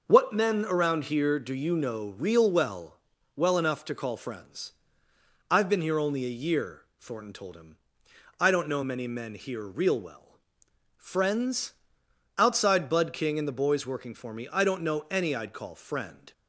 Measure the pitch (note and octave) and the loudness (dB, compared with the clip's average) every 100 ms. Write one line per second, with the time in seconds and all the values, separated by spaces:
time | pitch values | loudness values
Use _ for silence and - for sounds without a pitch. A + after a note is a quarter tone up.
0 | - A3+ C4+ G#3+ A3+ G#3+ G#3 F3+ E3+ D#3+ | 8 6 6 0 0 0 0 2 2 0
1 | B2 D3 D3 D3 A#2+ C3 D#3 E3+ C3+ A2+ | -2 0 2 0 -2 -4 -2 -2 -2 -4
2 | G#2 G2 F3 A#3 A3 E3+ B2+ F#2 D#2+ - | -8 -4 2 4 6 4 0 -4 -12 -18
3 | _ _ _ - F3 F3+ D#3+ D3 - C#3+ | _ _ _ 0 2 4 2 -2 -6 -6
4 | C3 A2 - G2 - - - _ _ _ | -4 -6 -8 -12 -16 -16 -16 _ _ _
5 | _ _ _ _ _ F3+ F#3+ G3 D#3+ D#3 | _ _ _ _ _ 2 4 0 0 0
6 | D3 C#3 B2 A#2+ D#3 D#3 G2 D2+ _ _ | 0 -2 -4 -4 0 0 -2 -12 _ _
7 | - A2 G#2 F#2+ F#2+ E2+ D#2+ D#2+ _ _ | -12 -10 -10 -12 -12 -14 -20 -20 _ _
8 | _ - - _ F3+ F#3 D3+ C#3+ C3 B2+ | _ -20 -20 _ 2 2 0 -2 -2 -4
9 | B2 A#2+ A2+ G#2 C3+ A#2 G2+ G2 F#3 B2+ | -6 -6 -8 -10 -8 -8 -8 0 0 0
10 | F2 C#2 - _ _ _ _ _ _ _ | -4 -16 -20 _ _ _ _ _ _ _
11 | - F#3 F#3+ A3 B3+ B3+ - _ _ _ | -6 0 0 0 -2 -4 -8 _ _ _
12 | _ _ _ - A3+ A#3 G#3 F#3+ C#3 E3 | _ _ _ 4 4 4 4 2 2 0
13 | D#3+ - D#3 D3+ D3 B2+ C#3+ D3 A#2+ B2+ | 0 0 -2 0 -2 0 2 2 -2 -8
14 | A#2+ A2 A#2+ A2 C3 E3 G3 F#3 E3 D3+ | -8 -12 -10 -10 -4 2 2 2 0 -2
15 | - F#3+ E3+ B2+ G#2+ - G2+ F#2 - C#3 | -2 -2 0 -2 -4 -8 -12 -12 -6 -6
16 | F#2+ C#2 C#2 _ | -6 -12 -20 _